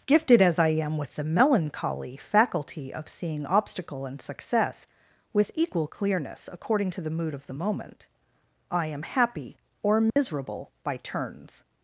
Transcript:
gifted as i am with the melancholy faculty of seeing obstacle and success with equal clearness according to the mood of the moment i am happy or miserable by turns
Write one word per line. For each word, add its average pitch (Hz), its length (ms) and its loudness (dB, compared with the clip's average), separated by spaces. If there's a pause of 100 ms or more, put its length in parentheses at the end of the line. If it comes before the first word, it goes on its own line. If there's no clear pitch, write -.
gifted 262 360 8
as 269 180 4
i 160 100 4
am 156 280 0
with 151 180 -6
the 151 80 -4
melancholy 156 920 2
faculty 160 760 0
of - 140 -10
seeing 151 380 -6
obstacle 165 640 -2
and 135 160 -8
success - 640 -4 (460)
with 208 220 2
equal 180 320 0
clearness 170 640 -4
according 202 400 -2
to 170 100 -6
the 156 80 -6
mood 160 240 -4
of 139 120 -12
the 135 80 -10
moment 160 560 -6 (640)
i 170 160 -2
am 151 160 -6
happy 233 560 -2 (240)
or 214 180 2
miserable 147 680 0 (120)
by 135 140 -4
turns 95 680 -8 (200)